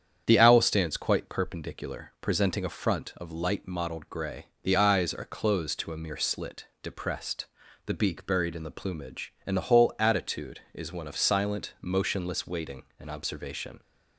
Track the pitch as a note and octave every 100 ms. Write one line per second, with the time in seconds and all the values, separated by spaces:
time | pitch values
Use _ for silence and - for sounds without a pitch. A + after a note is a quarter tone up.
0 | _ _ - G#2+ A#2 A#2+ - G#2 F2 -
1 | - G2+ - - F#2 F2 D#2 - C#2 B1+
2 | - _ - F2 G2 G2 F2+ - A#2 F2+
3 | - - E2+ E2 F2 G2+ - F2+ E2+ E2
4 | - E2 D#2 C2 - _ F#2+ F#2 G#2 F#2+
5 | F2 - - - G#2+ G2 D#2 - - D#2+
6 | D#2+ D2 - - E2+ - - _ E2+ -
7 | - D#2 - - - _ - - - D#2+
8 | G2+ D#2+ - F#2 E2+ D#2+ D#2 - G2 E2
9 | C2+ - - _ - F#2+ - A#2+ A#2+ -
10 | A2 G2+ - - C#2 B1 - - D#2+ F2
11 | D2+ - - G2 G#2 G#2 - - F2 F#2+
12 | G2 G2 F2+ E2+ - E2+ D2+ C2+ - _
13 | D2+ D2+ - D#2 C#2+ D2 - - _ _
14 | _